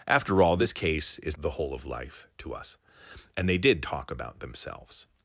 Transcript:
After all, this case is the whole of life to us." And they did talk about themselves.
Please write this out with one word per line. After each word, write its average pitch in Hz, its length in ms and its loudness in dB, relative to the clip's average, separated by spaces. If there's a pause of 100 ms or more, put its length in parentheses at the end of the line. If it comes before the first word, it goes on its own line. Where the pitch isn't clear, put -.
After 101 340 4
all, 87 160 8
this 90 160 2
case 78 480 -2
is 73 180 -6
the 76 140 -2
whole 69 240 -4
of 67 100 -12
life 62 420 -10 (120)
to 64 140 -10
us." - 240 -10 (600)
And 92 120 2
they 92 100 4
did 92 240 6
talk - 280 -6
about - 300 -8
themselves. - 680 -8 (180)